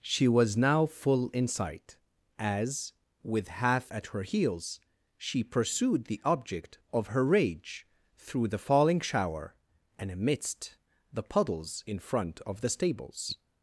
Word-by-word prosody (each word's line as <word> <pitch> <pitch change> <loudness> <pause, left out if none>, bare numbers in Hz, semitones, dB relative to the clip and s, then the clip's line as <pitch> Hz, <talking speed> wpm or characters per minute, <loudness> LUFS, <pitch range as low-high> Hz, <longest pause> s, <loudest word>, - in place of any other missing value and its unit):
She 130 +2 +3
was 120 -3 +5
now 145 +6 +6
full 135 -5 +1
in 125 0 0
sight, - - -5 0.4
as, 110 +6 -2 0.3
with 110 -4 -2
half 125 +7 +1
At 110 -2 -7
her 100 - -5
heels, 95 - -1 0.4
she - - -2
pursued 120 - +1
the 110 - -6
object - - -1
of 115 -3 0
her 130 +4 +2
rage 175 - +2 0.3
through 115 -3 -2
the 105 - -2
falling 150 +8 +5
shower, 80 - -2 0.4
and 95 0 -7
amidst 115 +9 -2 0.3
the - - -5
puddles 80 0 -1
in 100 -3 -5
front 85 -1 -3
of 100 0 -8
the 125 - 0
stables. 180 -3 -2
120 Hz, 140 wpm, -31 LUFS, 100-140 Hz, 0.4 s, now